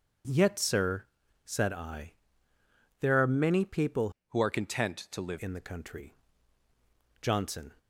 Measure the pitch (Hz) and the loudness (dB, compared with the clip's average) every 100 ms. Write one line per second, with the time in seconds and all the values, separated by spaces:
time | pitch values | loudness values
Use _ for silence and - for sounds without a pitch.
0 | _ _ 131 139 196 202 - 107 92 95 | _ _ -2 4 4 2 0 2 0 -2
1 | - _ _ _ - - 104 90 82 78 | -8 _ _ _ -8 -2 -2 -2 -10 -10
2 | 78 _ _ _ _ _ _ _ _ _ | -12 _ _ _ _ _ _ _ _ _
3 | 135 135 131 135 156 185 196 - 151 135 | 2 4 4 4 4 2 0 0 0 0
4 | 107 - _ 120 107 110 101 - 107 87 | -2 -4 _ 2 2 0 -4 -2 -2 -4
5 | - - 90 85 98 87 - 90 80 76 | -10 -8 -6 -6 -6 -8 -8 -12 -10 -14
6 | 71 _ _ _ _ _ _ _ _ _ | -16 _ _ _ _ _ _ _ _ _
7 | _ _ - 104 95 87 69 - | _ _ 0 0 0 -8 -12 -20